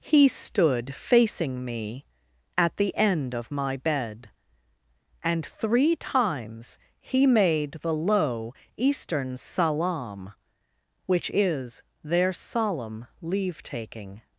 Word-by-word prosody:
He 290 Hz, -2 st, +7 dB
stood 135 Hz, -, +1 dB
facing 170 Hz, -, +2 dB
me 120 Hz, +1 st, -6 dB, 0.5 s
at 170 Hz, -1 st, +3 dB
the 200 Hz, -1 st, +1 dB
end 165 Hz, -12 st, +2 dB
of 120 Hz, +1 st, -6 dB
my 140 Hz, -2 st, -2 dB
bed, 125 Hz, -6 st, -3 dB, 0.9 s
and 165 Hz, -2 st, 0 dB
three 245 Hz, -, +2 dB
times 125 Hz, -, -2 dB, 0.2 s
he 265 Hz, +1 st, +2 dB
made 170 Hz, -, +3 dB
the 165 Hz, -1 st, -1 dB
low 155 Hz, -, 0 dB, 0.2 s
Eastern 160 Hz, -, 0 dB
salaam 150 Hz, -, -2 dB, 0.7 s
which 180 Hz, -2 st, +1 dB
is 155 Hz, -, 0 dB, 0.2 s
their 175 Hz, +4 st, +2 dB
solemn 145 Hz, -, -3 dB
leave 180 Hz, -2 st, -3 dB
taking. 110 Hz, -2 st, -9 dB
155 Hz, 105 wpm, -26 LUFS, 120-195 Hz, 0.9 s, He